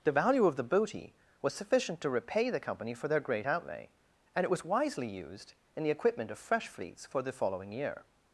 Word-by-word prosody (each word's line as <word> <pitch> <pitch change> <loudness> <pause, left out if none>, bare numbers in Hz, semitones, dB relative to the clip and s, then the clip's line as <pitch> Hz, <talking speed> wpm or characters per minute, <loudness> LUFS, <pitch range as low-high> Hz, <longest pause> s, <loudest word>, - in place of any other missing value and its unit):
The 155 - +5
value 220 - +6
of 165 - +2
the 135 - -2
booty 195 - +1 0.3
was - - +1
sufficient 245 -10 +1
to 150 - 0
repay 215 - +1
the - - 0
company 115 +2 -5
for 120 - -4
their 155 0 +4
great 105 -6 -2
outlay, - - -2 0.4
and 180 0 +2
it - - -2
was 170 -2 +1
wisely 205 - +1
used 95 0 -12 0.2
in 155 - -4
the 150 - +2
equipment 230 +10 +1
of - - -9
fresh 230 -1 0
fleets - - -12
for 135 - -2
the 130 -1 -5
following 100 -5 -3
year. - - -5
155 Hz, 215 wpm, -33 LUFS, -, 0.4 s, value